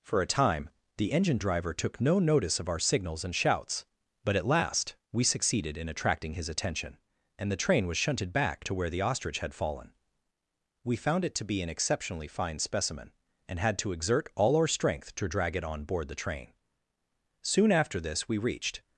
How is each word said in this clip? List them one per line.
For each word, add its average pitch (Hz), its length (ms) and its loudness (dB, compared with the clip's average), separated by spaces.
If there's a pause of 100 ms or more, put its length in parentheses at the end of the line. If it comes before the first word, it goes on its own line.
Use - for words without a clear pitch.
For 101 200 2
a 85 60 0
time 85 420 2 (280)
the 104 140 0
engine 160 260 4
driver 87 360 0
took - 280 -4
no 160 180 4
notice 151 400 2
of 87 100 -4
our 82 100 0
signals 87 440 0
and 90 100 -4
shouts, - 520 0 (380)
but 101 120 2
at 87 100 2
last 131 500 0 (160)
we 117 120 0
succeeded 78 540 0
in 82 120 -4
attracting 80 440 -2
his 82 160 -4
attention, - 480 -4 (400)
and 101 140 -2
the 95 60 0
train 123 300 2
was 82 100 0
shunted 101 360 -2
back 123 320 -2
to 101 120 -4
where 90 140 0
the 85 120 -2
ostrich 101 380 -2
had 73 160 -6
fallen. 73 380 -6 (880)
We 120 140 0
found 160 280 0
it 120 100 -6
to 110 100 -4
be 101 160 0
an 85 80 -2
exceptionally 82 580 -2
fine 80 320 -4
specimen, 78 540 -4 (340)
and 90 120 -4
had 107 200 0
to 98 140 -2
exert 95 420 0
all 113 220 6
our 160 100 4
strength - 500 -2
to 98 120 -2
drag 85 260 0
it 82 100 -2
on 76 200 -4
board 80 240 -2
the 78 60 -8
train. 73 380 -8 (920)
Soon 214 280 4
after 156 300 2
this 78 280 -4
we 110 80 2
reached 101 460 -2 (160)